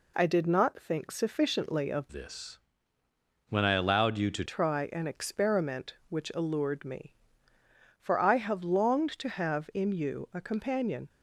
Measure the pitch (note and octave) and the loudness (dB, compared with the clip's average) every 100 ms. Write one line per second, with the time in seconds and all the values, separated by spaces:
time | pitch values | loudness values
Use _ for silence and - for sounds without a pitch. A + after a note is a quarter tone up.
0 | _ - F3 F3 E3 F3 B3 - - D#3+ | _ 0 4 4 4 4 2 0 -6 -6
1 | - - A3+ - D4+ - - D#3 C#3+ D3 | -6 -4 -4 2 2 2 -2 -2 0 -4
2 | C#3 C#3+ - - - - _ _ _ _ | -6 -12 -12 -14 -14 -18 _ _ _ _
3 | _ _ _ _ _ G#2 G2+ F#2+ F#2 G2 | _ _ _ _ _ 4 4 4 4 4
4 | A2 G#2+ G#2 G2 - - D#3+ D3 C#3+ E3+ | 4 2 0 -2 -6 -2 0 0 -4 -6
5 | D#3+ - - - G#3 G#3 D3+ C3 - - | -6 -6 -8 0 2 2 0 -4 -10 -18
6 | _ D#3+ - - D#3+ D#3 C#3+ C#3+ C3+ B2+ | _ -6 -4 -4 -2 0 -2 -4 -6 -10
7 | - _ _ _ _ _ _ _ - _ | -12 _ _ _ _ _ _ _ -20 _
8 | - F3+ F#3 B3 G#3+ G3 F3 F#3+ A3 C4+ | -2 2 4 4 2 -4 0 2 4 2
9 | D#4 - B3+ G3+ E3 D3+ D#3 G3 G3 F#3 | 0 -4 -8 -2 -2 -2 -4 -2 -2 0
10 | C#3+ C3 C#3 F3+ - A3 B3+ C4 A#3 B2+ | -2 -4 -8 -10 -6 -4 -2 -2 -2 -4
11 | C#3+ _ | -8 _